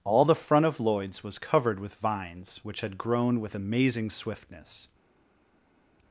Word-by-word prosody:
All 110 +8 +6
the 165 - +7
front 150 0 +4
of 155 -3 0
Lloyd's 100 -5 -1
was 100 -2 -7
covered 120 -10 +1
with 100 +1 -10
vines, 95 -4 -5
which 105 -1 -8
had 105 -4 -7
grown 120 +1 +1
with 105 - -8
amazing 110 +2 0
swiftness. - - -10
110 Hz, 145 wpm, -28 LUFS, 100-120 Hz, -, the